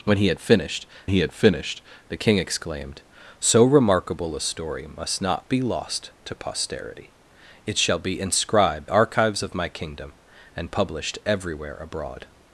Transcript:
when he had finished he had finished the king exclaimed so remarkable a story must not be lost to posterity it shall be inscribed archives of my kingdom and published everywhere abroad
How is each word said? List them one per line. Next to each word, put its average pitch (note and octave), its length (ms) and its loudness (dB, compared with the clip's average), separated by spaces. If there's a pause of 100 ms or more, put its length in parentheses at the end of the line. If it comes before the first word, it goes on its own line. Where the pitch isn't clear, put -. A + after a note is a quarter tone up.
when G#2 140 4
he G2+ 100 4
had - 120 2
finished - 480 4 (220)
he F#2+ 100 4
had D#2 120 0
finished - 500 2 (240)
the F2 100 -8
king G#2+ 200 2
exclaimed D2 680 -6 (360)
so A2+ 240 6
remarkable F#2+ 720 4
a - 40 -8
story D2+ 480 -8
must D#2+ 340 -8
not F#2 260 -2
be C3 140 0
lost - 500 -4 (140)
to - 100 -10
posterity - 760 -10 (540)
it G#2 120 -2
shall F2 220 2
be F#2 200 -4
inscribed F2+ 720 2
archives A2 520 2
of F#2+ 120 -8
my F2 140 -2
kingdom D2+ 460 -12 (420)
and F2 160 -8
published E2 540 -2
everywhere E2 520 -4
abroad D#2 500 -10 (260)